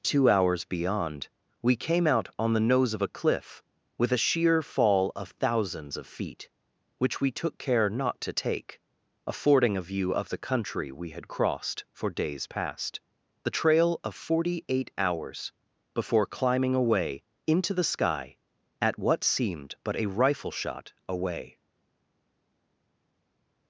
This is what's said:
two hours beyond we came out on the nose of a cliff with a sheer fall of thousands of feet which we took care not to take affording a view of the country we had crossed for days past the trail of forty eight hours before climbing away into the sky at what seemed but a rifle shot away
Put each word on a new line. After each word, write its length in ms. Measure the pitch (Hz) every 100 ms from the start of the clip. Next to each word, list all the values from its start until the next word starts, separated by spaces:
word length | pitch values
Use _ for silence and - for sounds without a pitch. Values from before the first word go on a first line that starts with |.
two 260 | - 143 127
hours 360 | 101 92 90
beyond 640 | - 87 87 104 82 76 - _ _ _
we 140 | 120
came 320 | 120 - 170 165
out 220 | 123 98 -
on 160 | 113
the 160 | 113 113
nose 240 | 127 127
of 80 | 104
a 60 | 98
cliff 540 | - 156 92 - - _ _ _ -
with 140 | 117
a 60 | 123
sheer 440 | - 170 165 165
fall 500 | 151 - 113 98 95
of 160 | - 101
thousands 640 | _ 123 117 98 82 73
of 120 | 73 71
feet 420 | - 87 62 - _ _ _ _ _
which 240 | 131 -
we 100 | 139
took 260 | - 165 _
care 320 | - 120 104
not 300 | 113 131 -
to 120 | -
take 480 | - 123 - - - _ _ _ _ -
affording 500 | - 147 139 120 98
a 60 |
view 320 | 87 98 92
of 160 | - 101
the 80 | 92
country 540 | - 127 107 95 71
we 180 | 69 85
had 180 | 76 -
crossed 560 | - 107 71 - - -
for 180 | - 104
days 380 | 92 80 71 -
past 540 | 107 82 - - - _ _ _ _
the 60 | -
trail 500 | - 160 160 170 170
of 100 | 110
forty 500 | - - 165 170 175 -
eight 240 | 131 127 -
hours 540 | 95 85 71 - - _ _ _ _
before 320 | - 107 113 101
climbing 480 | - 127 127 131
away 500 | 131 120 104 80 69 _ _ -
into 260 | 165 175
the 100 | 180
sky 520 | 165 - 98 76 65 _ _ _ _ _
at 180 | 110 -
what 260 | 101 165
seemed 520 | - - 113 82 69 -
but 140 | - 82
a 100 | 104
rifle 460 | 95 131 143 -
shot 400 | - 82 65 - _ -
away 500 | 92 90 82 65 _ _ _ _ _ _ _ _ _ _ _ _ _ _ _ _ _ _ _ _ _